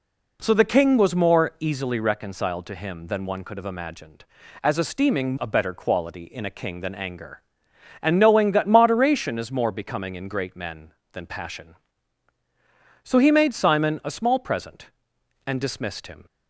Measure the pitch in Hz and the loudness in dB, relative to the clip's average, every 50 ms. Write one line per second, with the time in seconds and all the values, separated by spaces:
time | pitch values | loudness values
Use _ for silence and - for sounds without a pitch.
0 | _ _ _ _ _ _ _ _ - - 220 196 214 214 - 269 277 269 269 240 | _ _ _ _ _ _ _ _ 0 0 4 4 2 4 4 4 4 6 4 4
1 | 202 185 175 180 175 170 170 165 160 - _ _ 160 156 147 127 139 123 123 113 | 4 4 4 2 4 4 4 4 4 0 _ _ -4 -4 -2 -2 -2 -2 -2 0
2 | 107 110 107 - - 101 92 - 107 92 87 90 87 - 101 90 101 101 87 82 | 0 0 0 0 -4 -10 -6 -4 -4 -2 -2 -4 -6 -10 -10 -8 -8 -8 -8 -10
3 | 85 85 107 95 95 95 95 92 92 - 104 95 90 101 92 90 85 82 80 - | -8 -6 -6 -6 -4 -6 -6 -8 -8 -10 -12 -8 -8 -8 -8 -8 -8 -10 -10 -14
4 | 147 160 147 _ - _ _ _ - - - - - 147 147 160 160 - - - | -18 -20 -20 _ -20 _ _ _ -20 -20 -18 -2 0 0 2 2 -2 -2 -2 0
5 | 277 294 208 143 131 131 131 131 120 110 104 113 90 92 90 - - 120 104 90 | 0 2 2 2 0 -2 -2 -4 -4 0 0 0 0 0 -6 -4 0 0 0 0
6 | 82 85 - 90 85 - - 127 104 98 - - - 101 87 87 90 92 98 101 | 0 -4 -10 -12 -14 -12 -10 -8 -8 -8 -8 -8 -8 -8 -8 -6 -8 -8 -8 -8
7 | 95 92 87 82 80 73 67 - _ _ _ _ _ _ _ _ - - - - | -10 -10 -10 -12 -16 -16 -18 -20 _ _ _ _ _ _ _ _ -20 -20 -18 -4
8 | - 160 165 185 214 220 214 214 208 208 180 202 156 190 214 226 233 226 226 226 | -2 0 4 6 6 6 6 6 2 2 2 0 2 6 6 6 6 6 4 2
9 | 262 294 302 233 - - 117 113 117 110 131 131 120 113 98 110 98 - 131 107 | 2 2 2 0 -2 -6 -6 -6 -6 -4 -2 0 0 0 -2 -4 -8 -6 -6 -4
10 | 98 95 92 87 95 98 104 101 92 92 _ 90 90 85 80 78 78 78 _ _ | -4 -6 -8 -8 -10 -6 -4 -4 -4 -6 _ -10 -10 -10 -10 -12 -16 -20 _ _
11 | _ _ _ 92 87 - - 101 87 85 - - 82 82 85 _ _ _ _ _ | _ _ _ -14 -12 -10 -10 -10 -10 -10 -12 -14 -18 -20 -20 _ _ _ _ _
12 | _ _ _ _ _ _ _ _ _ _ _ _ _ _ _ _ _ _ _ _ | _ _ _ _ _ _ _ _ _ _ _ _ _ _ _ _ _ _ _ _
13 | _ - - 254 254 302 302 302 302 302 226 - - 170 151 151 156 156 156 143 | _ 2 4 6 6 6 6 6 4 2 0 0 2 2 4 4 2 0 -2 -2
14 | - 147 - - 226 240 254 254 _ - 110 90 - 80 78 - - _ _ _ | -6 -10 -8 -2 0 0 0 0 _ -4 -4 -4 -4 -10 -20 -20 -20 _ _ _
15 | _ _ _ _ _ _ _ _ _ 135 131 127 131 127 - - 123 101 - - | _ _ _ _ _ _ _ _ _ -6 -4 -4 -4 -6 -6 -6 -8 -8 -8 -10
16 | - - 82 82 87 _ _ _ _ | -16 -16 -18 -18 -20 _ _ _ _